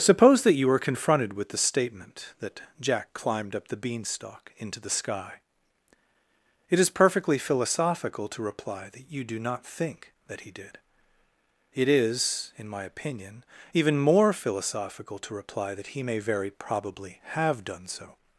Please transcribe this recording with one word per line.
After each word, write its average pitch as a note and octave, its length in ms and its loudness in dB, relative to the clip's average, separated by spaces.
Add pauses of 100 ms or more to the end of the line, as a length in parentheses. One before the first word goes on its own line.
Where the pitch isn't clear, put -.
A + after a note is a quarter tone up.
Suppose A#3 400 8
that G3 140 6
you C3+ 120 2
were C3+ 120 6
confronted C3 540 0
with G2+ 160 -6
the - 100 -6
statement - 800 -4
that - 240 -12 (160)
Jack A#2+ 340 -2
climbed G#2+ 420 -4
up G#2 120 -6
the A#2 100 -6
beanstalk A2 800 -8
into G#2+ 220 -12
the G#2 100 -12
sky. G2 440 -6 (1400)
It F3 80 4
is F#3 100 4
perfectly F#3 480 4
philosophical B2+ 920 -2
to - 120 -10
reply G2+ 520 -8
that C3 180 -20
you C#3 120 -8
do A2+ 140 -8
not A#2+ 260 -6
think - 500 -8 (140)
that G2+ 140 -12
he - 80 -18
did. G2 300 -18 (960)
It C3 120 2
is B2 720 0
(in A2 100 -14
my G2+ 160 -8
opinion) G#2+ 600 -12 (300)
even D3+ 260 4
more F#3+ 320 6
philosophical G2+ 840 -6
to - 160 -12
reply G2+ 400 -8
that G2 140 -12
he C#3 140 -8
may A#2+ 160 -2
very G#2 320 -2
probably G2 680 -6 (140)
have D3+ 320 -2
done F#2 200 -10
so. - 300 -14 (240)